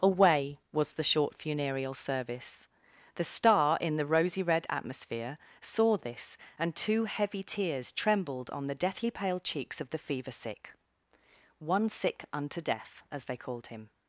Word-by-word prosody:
Away," 170 Hz, -8 st, +6 dB
was 150 Hz, -1 st, +1 dB
the 155 Hz, -, -2 dB
short 150 Hz, -1 st, +4 dB
funereal 135 Hz, -3 st, -2 dB
service. 125 Hz, -2 st, -4 dB, 0.5 s
The 170 Hz, -, 0 dB
star 170 Hz, -6 st, +6 dB
in 155 Hz, -2 st, 0 dB
the 150 Hz, -, +1 dB
rosy 165 Hz, +5 st, +3 dB
red 165 Hz, -2 st, +2 dB
atmosphere 125 Hz, 0 st, -5 dB, 0.2 s
saw 225 Hz, 0 st, +4 dB
this, 120 Hz, -10 st, -7 dB, 0.2 s
and 165 Hz, 0 st, -1 dB
two 220 Hz, +6 st, +3 dB
heavy 205 Hz, -2 st, -2 dB
tears 170 Hz, -, -1 dB
trembled 170 Hz, -, +1 dB
on 140 Hz, -1 st, -5 dB
the 140 Hz, -, -2 dB
deathly 185 Hz, +10 st, -1 dB
pale 190 Hz, -5 st, -2 dB
cheeks 145 Hz, -7 st, -3 dB
of -, -, -7 dB
the 160 Hz, -, -3 dB
fever 130 Hz, -4 st, -5 dB
sick 115 Hz, -2 st, -8 dB, 0.8 s
one 190 Hz, +8 st, +1 dB
sick -, -, -1 dB
unto 145 Hz, +3 st, -4 dB
death, -, -, -4 dB
as 145 Hz, -3 st, -6 dB
they 125 Hz, -, -4 dB
called 120 Hz, -1 st, -8 dB
him. 110 Hz, -2 st, -14 dB
155 Hz, 160 wpm, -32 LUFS, 135-185 Hz, 0.8 s, Away